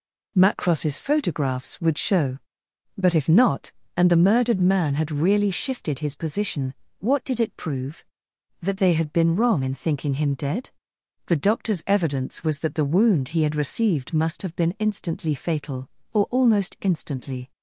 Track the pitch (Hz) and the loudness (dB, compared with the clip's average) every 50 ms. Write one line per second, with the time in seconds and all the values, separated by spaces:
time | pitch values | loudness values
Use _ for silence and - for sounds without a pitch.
0 | _ _ _ _ _ _ _ 185 185 196 - - - 180 165 - - 151 - - | _ _ _ _ _ _ _ 4 4 4 2 0 0 0 0 0 0 -4 -4 -4
1 | - - 294 311 - 170 - - 143 131 127 127 - - - - 165 165 147 - | -2 -2 -2 0 0 -2 -2 -2 -2 -2 -2 -4 -6 -8 -8 -2 -2 -2 0 0
2 | - - 202 175 147 131 131 - _ _ _ _ _ _ _ _ _ _ _ - | -2 0 2 2 2 0 -4 -8 _ _ _ _ _ _ _ _ _ _ _ 0
3 | 180 180 165 160 135 - 156 208 254 190 135 - - - _ - - - _ - | 0 2 2 2 2 4 4 6 6 4 0 -2 -8 -16 _ -20 -20 -8 _ 2
4 | 180 175 175 165 175 190 220 240 240 240 233 185 180 185 196 190 165 147 143 147 | 2 4 4 4 4 4 4 2 2 0 0 2 2 2 2 2 0 0 0 -2
5 | 156 151 151 143 151 185 208 208 208 202 185 - - - 254 - - 160 143 - | -2 -2 -2 0 2 2 2 2 0 -2 -2 -4 -4 -4 -6 -4 -4 -4 -4 -2
6 | 151 147 - _ 165 156 - 202 208 - - 147 135 131 - - - - _ _ | -4 -6 -4 _ -6 -4 -2 -2 -2 -2 -2 -2 -4 -4 -6 -10 -20 -20 _ _
7 | - 220 277 285 _ - 254 214 233 - _ - - 165 139 127 127 135 160 - | -2 -2 -2 -2 _ -4 -2 -2 -2 -4 _ -8 -6 -4 -4 -4 -4 -8 -10 -14
8 | _ _ _ _ _ _ _ _ _ _ _ _ - 190 190 190 196 180 165 156 | _ _ _ _ _ _ _ _ _ _ _ _ -4 -4 -2 2 2 2 2 2
9 | 165 151 - 170 165 165 165 190 240 247 208 143 131 131 135 - - 165 147 135 | 0 0 0 2 2 2 2 2 2 2 2 0 0 -2 -4 -4 -2 -2 -2 0
10 | - 143 135 139 151 143 139 - 147 139 156 247 - - _ _ _ _ _ _ | -2 -2 -2 0 0 -2 -2 -2 -4 -4 -4 -4 -6 -10 _ _ _ _ _ _
11 | _ _ _ _ _ - 175 143 - 196 226 - _ - 208 165 - - 196 202 | _ _ _ _ _ -2 -2 2 2 0 0 0 _ -4 -4 -2 0 0 0 2
12 | 175 147 143 135 127 - - - - 156 151 - - 151 156 - 147 139 156 190 | 2 0 -2 -2 -4 -4 -8 -4 -2 -2 -2 0 -4 -2 0 0 0 2 2 2
13 | 233 233 196 143 131 - - 170 156 151 147 147 143 - - - 226 220 175 139 | 4 4 2 2 0 0 0 0 0 0 0 -2 -2 -2 0 0 2 2 0 0
14 | 131 - - 156 160 165 - - - 170 - - 170 165 185 _ 214 214 202 - | -2 -2 -2 0 0 0 -2 -4 -6 -6 -2 0 -2 -2 0 _ -2 -2 -2 -2
15 | - 170 165 - - 160 147 - - 170 160 147 - - 135 127 135 _ _ - | -4 -6 -6 -2 -2 -2 -2 -2 -2 -4 -4 -2 -4 -6 -6 -8 -8 _ _ -20
16 | - _ _ 208 202 - - 262 262 240 220 202 190 - - _ - 196 175 - | -20 _ _ -2 0 0 0 2 4 4 4 2 0 -2 -8 _ 0 0 0 0
17 | - - 139 127 - 135 131 127 127 _ _ _ | -2 -6 -6 -6 -4 -6 -8 -8 -8 _ _ _